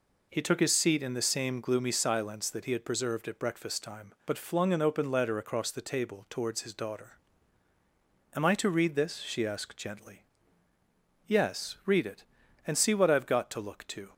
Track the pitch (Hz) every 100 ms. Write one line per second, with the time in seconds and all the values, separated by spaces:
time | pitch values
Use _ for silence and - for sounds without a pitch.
0 | _ _ _ - - 175 156 - 170 156
1 | 131 123 - 139 131 127 117 127 123 117
2 | 127 113 104 107 - 110 131 120 - 113
3 | 123 113 - 104 120 - 110 - - 107
4 | 101 _ - 143 - 175 185 170 151 151
5 | 139 131 120 107 - 120 - - - 135
6 | 120 98 - - 117 113 117 104 110 107
7 | - - _ _ _ _ _ _ _ _
8 | _ _ _ - 160 208 208 165 170 143
9 | 147 - - - 110 104 - - 107 104
10 | - 98 _ _ _ _ _ _ _ _
11 | _ _ _ 214 117 - - - - 196
12 | 107 - - _ _ _ - 151 - 214
13 | 175 143 - 123 - 120 104 - - -
14 | 98